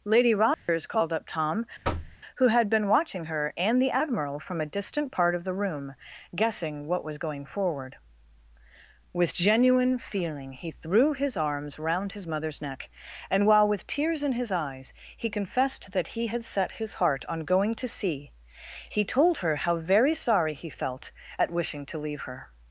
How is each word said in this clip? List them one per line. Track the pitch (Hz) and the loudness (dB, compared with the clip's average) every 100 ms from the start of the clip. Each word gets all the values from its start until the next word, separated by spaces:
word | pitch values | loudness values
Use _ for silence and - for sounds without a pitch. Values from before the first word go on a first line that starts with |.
Lady | 208 226 240 | 4 6 6
Rogers | 208 220 311 - 165 - | 4 4 2 0 -2 0
called | 175 160 | 0 0
up | 160 - | -2 -2
Tom, | 165 156 185 233 - - - - - - - | -2 0 0 -4 -6 -4 -4 -8 -16 -20 2
who | 254 | 4
had | 233 214 | 6 4
been | 220 208 | 2 4
watching | 240 339 185 | 4 2 -6
her | 160 156 147 - | -4 -2 -2 0
and | 190 254 | 2 2
the | 262 | 2
Admiral | 269 311 208 143 143 | 0 0 -2 -2 -6
from | - 170 | -6 -4
a | 151 | -2
distant | 196 190 - 285 | -2 -2 -2 -2
part | - 175 | 0 2
of | 170 | 0
the | 175 | -4
room, | 185 202 147 139 - - - - 170 | -2 -2 -4 -8 -12 -18 -20 -12 -2
guessing | 226 214 156 147 147 | 0 0 -4 -6 -4
what | 175 | -2
was | 156 147 | -2 -4
going | 160 143 | -6 -6
forward. | 143 202 190 143 131 - - _ _ - - - - - - _ _ | -8 -2 -2 -2 -8 -14 -20 _ _ -20 -20 -20 -20 -20 -20 _ _
With | 175 175 | 0 0
genuine | - 180 220 254 254 254 254 | 4 2 6 6 4 2 0
feeling | - 196 170 147 135 | -2 -2 -2 -4 -8
he | 131 170 | -8 -8
threw | - 160 202 294 | -8 2 4 4
his | 262 277 196 | 2 -2 0
arms | 151 143 147 147 | -2 -2 -6 -4
round | 160 175 196 | -2 -2 -2
his | 208 165 | -6 -4
mother's | 156 156 147 | -4 -4 -4
neck, | 143 135 - - - - - | -6 -8 -14 -18 -18 -16 -2
and | 196 | 2
while, | 208 214 214 | 6 6 6
with | 202 - | 2 -2
tears | - 311 320 | 0 0 0
in | 285 | 0
his | 240 226 | 0 0
eyes, | 185 147 135 - - - - | -2 -2 -6 -14 -16 -20 -6
he | 226 | -4
confessed | 208 196 - 269 - - | -2 -2 0 2 0 -2
that | 190 165 | -4 -2
he | 226 226 | -4 -2
had | 233 | -2
set | 226 - 190 | -2 -2 -2
his | - 220 | -4 -6
heart | - 175 135 | 0 2 0
on | - 165 | -4 -6
going | 151 185 208 | 0 2 2
to | 226 240 | 0 -2
sea, | - 190 139 143 - - - - - - | 0 0 -2 -8 -20 -20 -20 -16 -16 -4
he | 214 | -2
told | 208 254 339 330 | 0 4 4 4
her | 170 147 | 0 0
how | 175 170 | 0 0
very | 160 202 277 | 4 4 4
sorry | 311 - 202 156 | 2 2 2 2
he | 147 165 | -4 -10
felt | - 139 131 - - - - | -4 -4 -4 -12 -14 -16 -2
at | 180 | 0
wishing | 170 160 147 143 | 0 -2 -6 -6
to | 156 | -6
leave | 151 143 | -6 -6
her. | - 131 - - - | -8 -10 -14 -20 -20